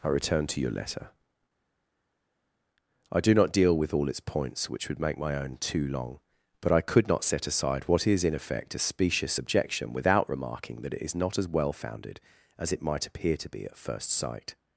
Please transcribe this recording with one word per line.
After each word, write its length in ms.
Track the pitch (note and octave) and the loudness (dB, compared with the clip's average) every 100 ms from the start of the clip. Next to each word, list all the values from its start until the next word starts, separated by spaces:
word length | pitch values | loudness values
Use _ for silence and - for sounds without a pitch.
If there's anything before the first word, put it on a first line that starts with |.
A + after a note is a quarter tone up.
I 40 | D#2 | 2
return 400 | C#2+ - D#2+ D2+ | 0 2 0 0
to 140 | - | -2
your 100 | B1 | -2
letter. 400 | G1+ G1+ - - _ _ _ _ _ _ _ _ _ _ _ _ _ _ _ _ _ _ _ _ | -2 -6 -10 -12 _ _ _ _ _ _ _ _ _ _ _ _ _ _ _ _ _ _ _ _
I 80 | F2 | 2
do 140 | G#2 | 6
not 180 | G#2+ G2 | 6 6
deal 240 | G2 F2+ D#2+ | 6 6 6
with 180 | D#2 | 2
all 140 | D#2 C#2+ | 0 0
its 140 | - | -4
points, 480 | - - C2 - - | -4 -2 -2 -6 -8
which 180 | - - | -6 -6
would 140 | D2 | -4
make 160 | D#2 C#2+ | -4 -2
my 180 | D2+ C#2+ | -4 -2
own 220 | C2+ B1+ | -6 -8
too 280 | - E2 C#2+ | -4 -2 -2
long, 340 | C2+ B1 C2 _ _ _ _ | -4 -6 -12 _ _ _ _
but 100 | D#2 | 4
I 80 | E2 | 4
could 280 | - A#2 G#2+ | 6 4 4
not 180 | E2+ - | 0 0
set 200 | C#2+ - | -4 -2
aside 440 | - C#2 C2+ - | -2 0 -2 2
what 180 | E2+ A2 | 2 4
is, 160 | G2 | 2
in 100 | F2 | 2
effect, 400 | D2+ - A1+ - | 0 -4 -8 -6
a 60 | - | -6
specious 580 | - - F#2 - - - | -6 0 0 2 -2 -6
objection 580 | B1 G2+ - - A#1 | 0 0 0 -6 -6
without 360 | B1+ D2+ G2+ - | 0 4 4 2
remarking 520 | C2+ B1+ A#1+ - A#1 | -4 -6 -10 -12 -10
that 120 | C2 | -8
it 80 | - | -8
is 140 | D#2 F2 | -6 -2
not 200 | F2+ - | -2 0
as 120 | F#2 | 0
well 240 | D#2+ D2 | 0 0
founded 480 | - A1+ G#1+ G1+ G1+ _ _ _ - | -4 -10 -10 -12 -16 _ _ _ -8
as 160 | E2+ | -4
it 100 | D#2 | -2
might 260 | D#2 D2 - | -2 -4 -6
appear 280 | - E2+ D#2 | -2 0 0
to 140 | - | -4
be 140 | G1+ | -10
at 140 | G1+ - | -12 -10
first 340 | - A1 - | -8 -8 -6
sight. 420 | - B1+ A1+ - - _ | -4 -4 -8 -12 -18 _